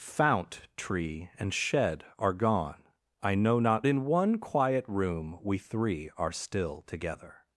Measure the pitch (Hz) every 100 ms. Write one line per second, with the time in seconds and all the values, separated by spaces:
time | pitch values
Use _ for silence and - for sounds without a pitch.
0 | - - 151 110 85 - - - - 92
1 | 82 78 90 - 101 - - 147 104 76
2 | - - 101 92 113 104 76 - _ _
3 | _ _ 101 98 107 120 117 110 135 139
4 | 135 170 196 226 - 147 131 131 123 98
5 | 95 82 78 85 101 98 - 110 113 80
6 | 78 - 82 - - 101 85 76 - 78
7 | 82 78 80 - _